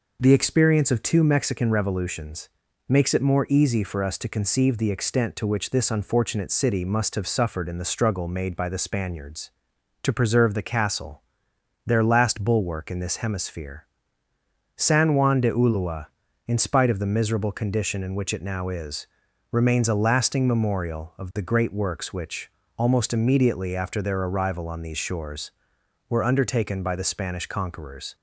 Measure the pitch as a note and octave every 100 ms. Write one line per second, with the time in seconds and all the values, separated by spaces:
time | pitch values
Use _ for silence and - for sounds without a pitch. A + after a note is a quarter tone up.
0 | _ _ B2+ C3+ - D#3+ D#3+ D#3 C#3 A#2+
1 | - E3 D#3 C#3+ - A#2+ A#2 G#2+ G2 F#2
2 | F2+ - D2+ D#2 - _ _ _ - C3+
3 | C#3 D3+ C#3 C#3 - C#3+ D3 A#2 G2 G2+
4 | G2 - A2+ A2 G2+ - C3 A2 A2 F#2+
5 | - C3 A2+ - G#2+ G#2 - C3 - G#2+
6 | - A#2+ A2+ G#2+ F2+ - C3 G2 F2+ G#2+
7 | G#2 - F#2 - A#2+ - E2+ E2+ E2+ -
8 | A2+ F#2 F2 F#2 F#2 F2+ F2+ F#2 - G2+
9 | F#2 E2 C#2+ D#2 - _ _ _ _ _
10 | - B2 A#2 A#2+ A#2 G#2 - A#2+ G#2 -
11 | D2+ D2 _ _ _ _ _ _ - A#2
12 | A2+ A#2 A#2+ - G#2 A2+ F2+ D#2 - F2+
13 | F2 - A2+ G2 - - C#2+ C#2+ _ _
14 | _ _ _ _ _ _ _ - - D#3
15 | D#3+ C#3+ C#3 C3+ A#2+ - B2 G#2+ F2+ D#2+
16 | D2+ _ _ _ - A#2+ - C3+ B2+ G2
17 | G2+ G#2+ A2 A2 G#2 - G#2+ G#2+ G2+ G2
18 | F#2 G2 F#2+ G#2 F#2+ F#2+ F#2 F2+ D2+ C#2+
19 | - _ _ _ _ A#2+ B2 B2 A2+ G#2
20 | A2 B2+ - C#3 B2+ A#2 G#2+ G2 E2+ D#2+
21 | E2 - F#2+ G#2 F2 A#2 A#2 G2+ G2 E2
22 | - F#2 E2 - - _ _ - A#2+ B2+
23 | A2+ A2+ A#2 C3+ B2+ F#2+ F#2 F2+ F#2 G#2+
24 | G2 F#2+ F#2 F#2+ F#2+ F2 E2 E2 E2 D#2
25 | - F2 D2+ D2 - _ _ _ _ _
26 | _ A#2+ G#2 C3 A#2+ A#2+ G#2+ F#2+ F2+ F2+
27 | F#2 - F#2 F2+ - G#2 F2+ E2+ D2 C2+
28 | - -